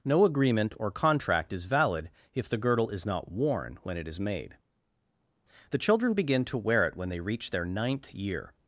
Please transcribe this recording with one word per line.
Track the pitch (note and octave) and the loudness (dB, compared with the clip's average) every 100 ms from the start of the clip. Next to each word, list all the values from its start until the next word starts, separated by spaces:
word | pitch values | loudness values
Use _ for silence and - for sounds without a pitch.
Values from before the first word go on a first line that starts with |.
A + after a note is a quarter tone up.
No | C3+ D#3 | 2 4
agreement | G3+ C#3 C3+ A2 G#2+ - | 4 4 4 4 0 -2
or | G#2+ | -6
contract | - D#3 D3+ - E2+ D#2+ | 0 2 2 2 0 0
is | F#2 | -8
valid | F2+ C3+ C#3+ E2 E2 _ _ | -2 0 2 0 -6 _ _
if | - - | -8 -4
the | A2+ | -2
girdle | A#2+ A#2 A2 | 2 2 0
is | G2+ | -2
not | G#2 F2+ - | -4 -4 -4
worn | F#2 D3 A2 A#1+ - | -2 0 -2 -6 -10
when | - E2+ | -8 -6
it | D#2+ | -6
is | E2 | -6
made. | G2+ F#2 A1 - _ _ _ _ _ _ _ _ _ - _ | -4 -4 -8 -16 _ _ _ _ _ _ _ _ _ -20 _
The | C3+ | -2
children | - A3 A#3+ | 2 4 4
begin | G#3 D3+ C3 | 2 2 2
to | B2+ B2+ | 0 -2
wear | G#2+ A2+ E2+ | 2 2 2
it | - | 0
when | F#2 | -4
they | F2 | -4
reach | F2+ A#2 - | -4 -4 -4
their | F#2 | -4
ninth | F2 G2 A#2+ C#3 - | -2 -2 -2 -4 -8
year. | - G2 E2 - _ | -8 -4 -4 -8 _